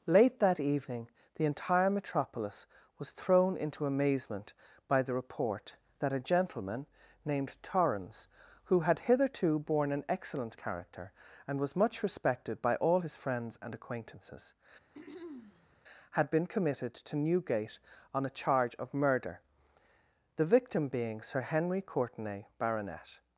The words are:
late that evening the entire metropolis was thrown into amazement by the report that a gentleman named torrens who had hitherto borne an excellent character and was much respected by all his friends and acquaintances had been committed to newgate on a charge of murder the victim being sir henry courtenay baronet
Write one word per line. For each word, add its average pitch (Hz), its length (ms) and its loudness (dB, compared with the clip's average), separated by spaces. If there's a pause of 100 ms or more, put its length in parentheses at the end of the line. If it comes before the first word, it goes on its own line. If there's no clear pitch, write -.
late 220 320 8
that 185 200 4
evening 135 520 -2 (240)
the 156 100 2
entire 180 460 2
metropolis 131 720 -2 (320)
was - 140 -8
thrown 185 440 4
into 151 300 -4
amazement 135 680 0 (320)
by 135 160 4
the 123 100 -2
report 123 640 -4 (220)
that 139 120 0
a 135 160 -4
gentleman 139 600 0 (360)
named 139 380 -2
torrens 123 640 0 (360)
who 185 160 4
had 160 260 2
hitherto 240 540 2
borne 147 320 0
an 143 180 -2
excellent 131 480 -4
character 90 560 -8 (340)
and 139 140 -4
was 139 160 -2
much 208 260 2
respected 127 600 -2
by 120 160 2
all 175 240 2
his 170 160 -4
friends 120 480 -6
and 120 100 -8
acquaintances - 800 -10 (1600)
had 147 180 0
been 160 160 2
committed 143 480 -2
to - 240 -6
newgate 147 640 0 (340)
on 135 100 0
a 131 140 -6
charge 131 380 2
of - 180 -10
murder 131 480 0 (960)
the 156 80 2
victim 196 420 2
being 113 320 -4
sir 127 220 -4
henry 175 400 -2
courtenay 110 680 -4 (100)
baronet 107 640 -4 (180)